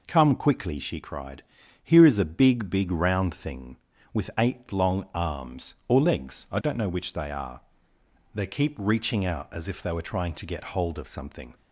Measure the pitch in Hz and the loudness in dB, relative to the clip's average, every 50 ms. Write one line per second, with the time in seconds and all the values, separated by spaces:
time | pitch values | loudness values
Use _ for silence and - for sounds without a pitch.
0 | _ - - 147 143 151 131 - - 147 135 - - 87 76 71 - - 87 80 | _ 2 4 4 6 6 4 4 2 0 0 2 -2 -6 -6 -6 -6 -8 -8 -8
1 | - - 78 71 67 67 67 - _ _ _ _ - - - _ _ - 160 170 | -8 -8 -10 -10 -8 -10 -14 -16 _ _ _ _ -20 -20 -20 _ _ 6 10 10
2 | 170 151 117 104 90 80 82 - 131 131 127 120 110 87 95 98 98 87 90 80 | 10 10 8 4 0 0 2 4 6 6 6 4 -2 -2 0 0 0 0 0 2
3 | 85 92 92 92 95 90 - - - 73 67 64 64 64 64 _ _ _ _ _ | 2 2 2 2 0 -2 -4 -6 -10 -10 -10 -10 -14 -16 -18 _ _ _ _ _
4 | _ _ - 110 101 - - - 117 123 - - - - 101 98 92 92 92 98 | _ _ -4 -4 -4 -2 0 0 0 0 0 -4 -10 -6 0 0 2 2 2 -2
5 | 92 - - 87 85 80 73 69 65 62 64 - - - - _ _ - 127 131 | -4 -4 -4 -4 -2 -2 -4 -6 -10 -12 -12 -12 -14 -14 -16 _ _ 2 2 4
6 | 147 175 139 - 65 67 - - - _ 98 101 - - - 113 110 92 85 90 | 4 2 0 -2 -4 -8 -10 -12 -10 _ -6 -4 -4 -4 -4 -2 -4 -4 -4 -4
7 | - - - 87 76 73 71 69 67 64 64 62 _ _ _ _ _ _ _ _ | -6 -6 -8 -8 -8 -6 -8 -8 -8 -10 -12 -18 _ _ _ _ _ _ _ _
8 | _ _ _ _ _ _ - 101 98 98 - - 143 139 147 - 98 101 110 113 | _ _ _ _ _ _ -6 -6 -6 -6 -2 -2 -2 -2 -2 -2 0 0 2 2
9 | - - 120 104 95 92 85 73 69 - - 85 82 98 92 - - 90 85 85 | 0 -2 -2 0 0 0 -2 -4 -6 -8 -10 -8 -6 -6 -8 -6 -4 -4 -4 -4
10 | 80 - - 98 87 85 80 - - 82 87 78 - - - 95 87 85 78 76 | -6 -4 -4 -4 -4 -4 -4 -8 -8 -8 -8 -10 -10 -6 -4 -2 -2 -2 -4 -8
11 | 71 - - - 69 69 - 73 67 60 60 _ _ _ | -10 -10 -10 -10 -10 -12 -12 -14 -16 -16 -18 _ _ _